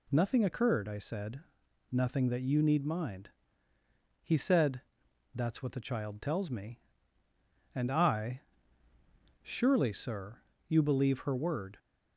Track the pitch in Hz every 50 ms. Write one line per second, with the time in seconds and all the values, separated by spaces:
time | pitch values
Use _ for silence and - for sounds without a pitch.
0 | _ _ 135 147 190 - - 247 214 175 - - 233 247 170 110 98 104 104 104
1 | - - 117 104 104 107 120 139 - _ _ _ _ _ _ _ _ _ 123 127
2 | 127 127 - 139 131 123 123 123 131 131 143 151 156 151 151 147 139 147 160 180
3 | 170 117 98 92 104 - _ _ _ _ _ _ _ _ _ _ _ _ _ _
4 | _ _ _ _ _ - 165 147 - - 185 170 156 143 131 127 _ _ _ _
5 | _ _ _ _ _ _ _ 120 120 117 - - - 123 - 120 - - 127 110
6 | 107 107 104 104 - 139 156 185 196 156 127 101 98 117 123 _ _ _ _ _
7 | _ _ _ _ _ _ _ _ _ _ _ _ _ _ _ 135 120 123 131 156
8 | 175 156 117 107 107 117 131 131 _ _ _ _ _ _ _ _ _ _ _ _
9 | _ _ _ _ _ _ _ _ _ - - - 233 262 277 220 143 113 101 -
10 | - 135 113 101 95 101 117 - _ _ _ _ _ _ 156 160 147 147 143 135
11 | 139 139 131 127 - 147 131 127 147 175 160 110 95 95 104 - _ _ _ _
12 | _ _ _